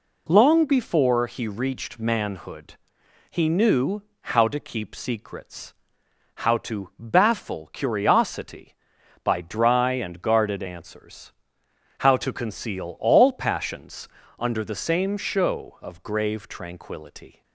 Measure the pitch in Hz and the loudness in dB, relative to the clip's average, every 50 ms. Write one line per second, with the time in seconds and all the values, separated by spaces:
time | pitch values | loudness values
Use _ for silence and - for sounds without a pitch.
0 | _ _ _ _ _ - 165 202 240 294 330 330 320 254 285 254 - - - 160 | _ _ _ _ _ 6 6 8 8 8 6 4 4 4 2 0 0 0 2 2
1 | 135 127 123 120 120 113 - - 120 110 101 107 127 135 131 110 - - - - | 4 4 4 2 0 -2 -4 -6 -6 -4 -4 -4 -4 -4 -4 -6 -10 -12 -8 -4
2 | 113 117 117 110 107 104 98 87 - 92 82 78 78 - - _ _ _ _ _ | 0 0 0 0 0 -2 -4 -6 -10 -12 -12 -12 -16 -20 -20 _ _ _ _ _
3 | _ _ _ _ _ _ - 175 160 156 165 185 220 233 156 123 127 160 202 208 | _ _ _ _ _ _ -4 -2 0 2 2 2 4 4 4 2 2 0 -4 -6
4 | _ _ _ _ _ - - 123 113 110 113 147 _ - - 110 107 - - - | _ _ _ _ _ 0 4 4 4 4 2 -4 _ -6 -6 -6 -6 -6 -10 -10
5 | - - 120 107 _ - - 82 - _ - - - - _ _ _ _ _ _ | -6 -4 -6 -6 _ -12 -14 -14 -14 _ -16 -16 -16 -18 _ _ _ _ _ _
6 | _ _ _ _ _ _ _ - - 113 117 113 - - 117 101 95 - _ - | _ _ _ _ _ _ _ -2 2 2 2 2 0 -4 -4 -4 -6 -8 _ -16
7 | 117 113 104 180 202 226 233 - - - 98 80 78 _ - - 139 127 110 101 | -10 2 2 4 4 4 0 -2 -4 -8 -8 -8 -8 _ -8 -4 -2 -2 0 2
8 | 101 117 175 220 226 - - - - - - - - _ _ _ _ _ _ _ | 2 4 4 4 2 0 -4 -10 -10 -10 -14 -18 -18 _ _ _ _ _ _ _
9 | _ _ _ _ _ 104 92 90 85 85 - 107 117 120 123 123 123 127 127 131 | _ _ _ _ _ -2 -2 -2 -4 -6 0 2 4 4 4 4 2 0 -2 -4
10 | 104 87 87 87 - 113 113 113 107 101 101 92 95 90 90 87 82 - - - | -6 -8 -10 -6 0 2 4 4 4 2 -2 -4 -6 -8 -8 -12 -14 -16 -20 -20
11 | - - - - - - _ _ _ _ _ _ _ _ _ _ _ _ _ _ | -20 -20 -20 -20 -20 -20 _ _ _ _ _ _ _ _ _ _ _ _ _ _
12 | - 135 131 123 - 135 - - 123 110 101 - - 113 98 92 87 85 85 - | 4 4 4 4 0 -4 -4 -4 -6 -6 -6 -6 -8 -6 -6 -6 -6 -8 -8 -2
13 | - 113 131 185 247 277 - - - 123 92 82 - - - 73 73 - - - | 2 4 6 6 6 6 2 -2 -2 -2 -2 -2 -4 -8 -10 -12 -14 -16 -16 -16
14 | - - _ - - - _ - 117 120 113 110 107 92 104 - - - 165 175 | -18 -18 _ -20 -20 -20 _ -4 -4 -2 -2 -2 -4 -4 -6 -6 -2 -2 -2 -2
15 | 190 196 202 202 - - - 202 185 135 87 73 69 62 - _ - 92 87 - | -2 -4 -4 -6 -6 -4 -2 0 0 0 -2 -4 -8 -14 -16 _ -14 -14 -14 -12
16 | _ - 104 107 107 107 107 107 - _ - - 92 87 90 90 - - 92 80 | _ -4 -2 -2 -2 -2 -4 -6 -8 _ -12 -12 -10 -10 -10 -12 -10 -10 -10 -10
17 | 76 73 _ - 76 67 _ _ _ _ | -10 -14 _ -20 -20 -20 _ _ _ _